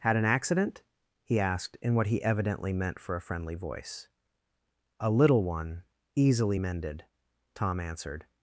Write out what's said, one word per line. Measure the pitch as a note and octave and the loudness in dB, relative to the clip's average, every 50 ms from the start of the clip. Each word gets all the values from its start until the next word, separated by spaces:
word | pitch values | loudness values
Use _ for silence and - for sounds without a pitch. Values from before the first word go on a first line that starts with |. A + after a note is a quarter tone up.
"Had | - A2+ A2 | 2 2 2
an | A2 A2 | 4 4
accident?" | A2 A#2 C3+ - - F3 F3+ G3+ A3 - - _ _ _ _ _ _ _ _ _ | 2 2 0 0 0 0 0 0 -2 -4 -12 _ _ _ _ _ _ _ _ _
he | _ B2 G#2+ | _ 0 2
asked, | G2 F#2+ F#2 F2+ - - - - | 2 0 0 -2 -4 -10 -14 -6
in | - A#2+ A#2+ | -2 0 2
what | A2+ A2 | 2 2
he | G#2 A#2 - - | 2 0 0 0
evidently | A2+ A2 G#2 G2+ G#2 G2+ - - G2 F#2+ | 0 0 0 0 -2 -2 -2 -2 -2 -2
meant | F#2 F#2 F#2 - - | 0 -2 -2 -4 -6
for | - - F2+ | -8 -6 -6
a | F2 | -6
friendly | - - F2+ E2+ E2 D#2+ E2+ | -4 -6 -6 -6 -6 -6 -8
voice. | E2+ F#2+ D2+ A1 - - - - - - _ _ _ _ _ _ _ _ _ _ _ _ _ _ _ _ _ _ _ | -8 -8 -8 -8 -8 -10 -14 -16 -16 -18 _ _ _ _ _ _ _ _ _ _ _ _ _ _ _ _ _ _ _
"A | A2 A2 | 0 2
little | A2 A#2 D3 D3+ C3+ A2+ F#2+ | 4 6 6 6 6 4 4
one, | F2 E2+ D#2+ D#2+ E2 E2 E2+ - _ _ _ _ _ _ | 0 -2 -4 -6 -6 -8 -10 -12 _ _ _ _ _ _
easily | C#3+ C#3 C#3 B2+ A2+ A#2 G2+ G2+ | 2 4 4 4 4 2 0 0
mended," | F#2+ F#2+ F#2 F2+ F2 E2 D#2 D2+ D#2 - _ _ _ _ _ _ _ _ _ _ | 0 -2 -2 -4 -4 -6 -6 -8 -10 -16 _ _ _ _ _ _ _ _ _ _
Tom | - A2 F#2+ F2+ F2+ | -4 -2 -2 -2 -4
answered. | E2+ E2 E2 - - C#2+ D2 D#2+ - _ _ _ | -6 -8 -10 -10 -10 -10 -10 -12 -14 _ _ _